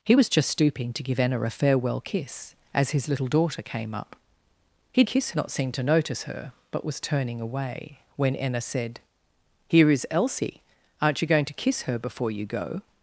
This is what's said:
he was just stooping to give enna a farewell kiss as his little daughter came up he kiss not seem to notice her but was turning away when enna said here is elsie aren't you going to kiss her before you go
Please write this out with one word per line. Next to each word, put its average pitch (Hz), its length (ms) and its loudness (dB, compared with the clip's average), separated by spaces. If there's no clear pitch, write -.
he 226 120 6
was 254 160 6
just - 200 2
stooping 127 440 0
to - 100 -8
give 127 160 0
enna 127 220 2
a 113 100 -2
farewell 127 500 2
kiss - 540 -8
as 139 180 2
his 147 180 -2
little 135 180 -2
daughter 151 340 0
came 110 320 -8
up - 220 -10
he 254 100 6
kiss - 340 0
not - 160 -2
seem 131 220 -2
to 127 100 -4
notice 151 400 2
her - 300 -10
but - 140 -6
was 151 140 -6
turning 120 420 -4
away 127 580 -8
when 135 200 0
enna 123 260 -2
said 117 380 -6
here 160 220 8
is 139 220 2
elsie - 500 -2
aren't 151 200 0
you 160 60 0
going 151 180 2
to - 80 -12
kiss - 300 -2
her 120 140 -4
before 117 340 -4
you 104 140 -4
go 101 380 -6